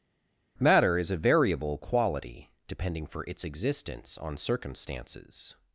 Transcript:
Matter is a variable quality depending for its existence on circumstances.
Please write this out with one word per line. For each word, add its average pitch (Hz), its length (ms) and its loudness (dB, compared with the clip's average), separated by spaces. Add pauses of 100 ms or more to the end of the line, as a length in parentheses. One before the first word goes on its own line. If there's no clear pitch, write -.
(580)
Matter 127 380 6
is 90 140 0
a 92 60 2
variable 82 600 4
quality 76 720 -2 (160)
depending 80 400 -4
for - 220 -8
its - 160 -6
existence 82 720 -4
on 78 200 -6
circumstances. - 1160 -4 (200)